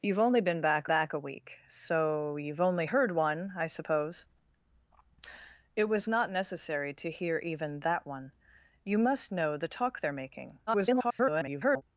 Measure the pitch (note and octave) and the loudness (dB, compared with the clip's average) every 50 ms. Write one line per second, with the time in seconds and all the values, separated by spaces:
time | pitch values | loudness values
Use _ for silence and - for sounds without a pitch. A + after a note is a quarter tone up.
0 | - G#3 F#3+ G3+ A3 B3 B3+ A#3+ F#3+ F3 E3+ E3 E3 D#3 D3+ D3+ D3 - D#3+ D#3 | 0 0 2 4 4 4 4 4 4 2 0 2 2 2 2 2 2 2 2 2
1 | D#3 D#3 - D3 C#3 C#3 C3+ - _ - - - - - - - - - E3+ D#3+ | 2 0 -2 -6 -6 -6 -12 -12 _ -20 -20 -20 -12 -8 -4 -4 0 2 2 2
2 | D#3+ D#3 D3+ D3+ D3+ D3 D3 D3 D3 D3 D3 D#3 F3+ F#3 F3+ F3 E3 D3+ A3 C4+ | 4 2 2 0 -2 -2 -4 -4 -6 -6 0 2 2 2 2 2 0 2 2 2
3 | C4+ G#3+ F3 E3 D#3 D3+ D3+ D#3+ F#3 G3 F#3 F3 E3 D#3+ - - D#3 - D#3 D3+ | 2 4 2 2 2 2 0 -2 -4 -8 -4 -4 -4 -4 -4 -6 -2 0 0 0
4 | D3 D#3 F3 - - _ _ _ _ _ _ _ _ _ _ _ _ _ _ _ | 0 -2 -6 -10 -14 _ _ _ _ _ _ _ _ _ _ _ _ _ _ _
5 | _ _ _ _ - - - - - - - - _ _ _ A3 G#3+ G#3+ G#3+ G#3 | _ _ _ _ -18 -16 -16 -18 -20 -20 -20 -20 _ _ _ 0 2 2 2 0
6 | G3+ A3 A3+ A#3 A#3 - F#3+ F#3 F#3+ - F#3+ E3 - - D#3 C#3+ C#3+ C#3+ C#3 - | 2 2 2 0 0 0 0 -4 -2 -2 -6 -6 -4 -4 -2 -2 -2 -4 -6 -6
7 | - E3+ D#3 - F3+ E3+ E3 D#3 - E3+ D#3+ D3 D#3 D3+ D3 D3 D3 E3 E3+ - | -8 -8 -6 -4 -2 -2 -2 -2 -2 -4 -4 -4 -4 -6 -6 -2 0 0 0 0
8 | - C#3+ C#3 C3+ C3 C3+ _ _ _ _ _ - _ _ _ _ _ G3 G3+ G#3 | -2 -8 -10 -10 -10 -14 _ _ _ _ _ -20 _ _ _ _ _ 0 2 4
9 | A3+ B3 C#4 - - - G3 F3+ D#3+ D3+ D3 D3 E3 D#3 - - B3 B3+ - - | 4 4 2 0 -2 -4 -2 0 0 0 0 -2 -4 -6 -2 -2 -2 -2 -2 -2
10 | - D3+ C#3+ C3+ C3+ C3 - C3 B2 B2 D3 - _ G#3+ A3+ G3+ F#3+ A3+ B3+ B3+ | -4 -4 -4 -4 -10 -10 -12 -14 -16 -16 -18 -10 _ 0 2 4 4 4 4 4
11 | - A#3+ A#3 - B3 C4+ D3+ D#3 D#3 C3+ C#3+ C#3 D#3 C4+ C#4 A#3 - _ _ | 2 0 2 2 2 2 2 0 0 -2 -4 0 2 2 2 0 -2 _ _